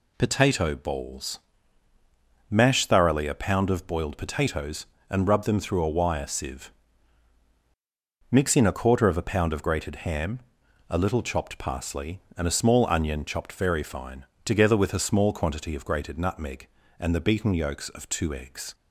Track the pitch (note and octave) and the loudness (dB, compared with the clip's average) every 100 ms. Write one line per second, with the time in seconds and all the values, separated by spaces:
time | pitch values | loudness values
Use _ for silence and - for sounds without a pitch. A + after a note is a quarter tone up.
0 | _ _ B2 - C#3 - E2 C#2 D2 C2+ | _ _ -2 4 2 4 -2 -2 -6 -6
1 | C2 C2 - - _ _ _ _ _ _ | -8 -12 -12 -12 _ _ _ _ _ _
2 | _ _ _ _ _ G#2 B2+ B2+ - G#2 | _ _ _ _ _ 4 6 4 4 6
3 | F2 D2+ D2 C#2+ - F#2+ F#2+ F2+ - E2 | 6 2 -4 -6 -2 0 2 -2 -2 -4
4 | D#2 - - - C#3+ - D2 D#2 - _ | -4 -6 -8 -4 -2 -2 -8 -10 -14 _
5 | _ G2 F#2+ G#2 A2 G#2+ - F#2 D#2+ D#2+ | _ 0 2 2 2 -2 0 0 0 0
6 | F2 D#2 C#2 - C#2 C2 - _ _ _ | 0 -2 -4 -8 -8 -12 -18 _ _ _
7 | _ _ _ _ _ _ _ _ _ _ | _ _ _ _ _ _ _ _ _ _
8 | _ _ _ B2 C#3 D3+ G2+ - A#2 A#2+ | _ _ _ 2 4 4 4 4 2 4
9 | G#2 E2+ - G2 E2+ D#2 E2+ D#2 - D2 | 4 2 -2 0 0 0 -2 -2 -4 -8
10 | F#2 D2+ E2 B2+ _ _ _ _ _ E2+ | -6 -4 -4 -8 _ _ _ _ _ 0
11 | G2 A#2+ - E2 - - - C2 - C#2+ | 2 0 -2 -4 -4 -8 -8 -8 -8 -8
12 | C#2+ F#2 _ - F2 - A#2 B2 A#2 E2+ | -8 -12 _ -4 -2 2 4 4 4 0
13 | D#2 D2+ C#2+ E2 - - F#2 E2 D2 C#2 | 0 -4 -6 -8 -10 -4 -2 -2 -4 -10
14 | C2 C2 - _ - G#2 G#2+ G#2+ F#2+ G2 | -12 -16 -20 _ -2 4 6 6 2 0
15 | - G2+ G#2 G2+ E2+ D2+ - D2 - D2+ | 0 2 2 0 -4 -4 -8 -8 -4 -4
16 | C#2 D2 F2 - D2 C2+ - _ _ _ | -4 -4 -4 -4 -10 -10 -18 _ _ _
17 | E2+ E2+ F2+ G#2+ G#2+ F2 D2 C#2+ - - | -2 0 2 2 2 0 -2 -6 -12 -14
18 | - - E2 C2+ C2 - - - _ | -10 -6 -4 -6 -12 -14 -16 -16 _